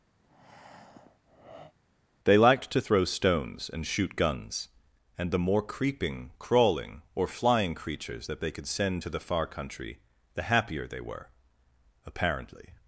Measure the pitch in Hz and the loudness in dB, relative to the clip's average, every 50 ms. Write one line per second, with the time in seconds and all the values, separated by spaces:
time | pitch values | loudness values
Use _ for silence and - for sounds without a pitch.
0 | _ _ _ _ _ _ _ - - - - - - - - - - - - - | _ _ _ _ _ _ _ -20 -20 -20 -20 -20 -20 -20 -20 -20 -20 -20 -20 -20
1 | - - _ _ _ _ _ _ - - - - - - _ _ _ _ _ _ | -20 -20 _ _ _ _ _ _ -20 -20 -18 -18 -18 -20 _ _ _ _ _ _
2 | _ _ _ _ _ - 101 104 110 120 135 127 - - - 135 - - 107 95 | _ _ _ _ _ 6 8 10 10 8 6 6 0 -2 -2 -4 2 4 4 4
3 | 92 - - - - 95 87 80 65 55 50 - - - - 80 78 - - - | 4 2 0 2 4 4 4 4 0 -4 -10 -12 -12 -10 -8 -8 -6 -4 0 -2
4 | 95 85 - - 90 80 71 60 53 55 - - - - _ _ _ _ _ _ | -2 -2 0 0 0 0 0 -2 -8 -10 -10 -12 -12 -12 _ _ _ _ _ _
5 | _ _ _ - 87 87 90 90 87 92 98 107 - - - - 131 139 135 - | _ _ _ -6 -4 0 0 2 2 2 2 2 0 -2 -6 -2 -2 -2 -2 -2
6 | 95 78 67 64 64 64 - _ - - 117 123 120 104 85 69 55 52 52 - | -4 -4 -4 -8 -12 -16 -16 _ -4 2 4 6 6 6 4 0 -4 -10 -14 -18
7 | - _ _ - 92 87 - - 117 120 123 113 101 85 80 - - 82 76 - | -20 _ _ -2 -2 -2 -2 0 2 4 4 4 2 0 -4 -6 -6 -8 -8 -6
8 | - - 62 58 65 - 78 - 85 80 - - 73 - - - 101 95 92 87 | -8 -10 -10 -10 -8 -8 -6 -4 -4 -4 -4 -6 -8 -6 -2 -2 0 0 0 -2
9 | - 85 76 78 - - 90 82 80 - - - 71 69 - - 64 55 55 - | -4 -6 -8 -8 -4 -2 -2 -2 -2 -2 -6 -10 -10 -10 -10 -10 -12 -12 -12 -16
10 | _ _ _ _ _ _ _ - 82 85 117 117 - - 80 71 62 60 60 62 | _ _ _ _ _ _ _ -8 -2 2 2 2 2 0 -6 -6 -6 -6 -8 -10
11 | 60 57 57 50 - - _ _ _ _ _ _ _ _ _ _ _ _ _ _ | -10 -10 -12 -12 -14 -18 _ _ _ _ _ _ _ _ _ _ _ _ _ _
12 | _ - - - 92 85 73 65 62 53 - 50 - - - - _ | _ -14 -4 -2 0 0 0 -2 -6 -12 -16 -20 -20 -20 -20 -20 _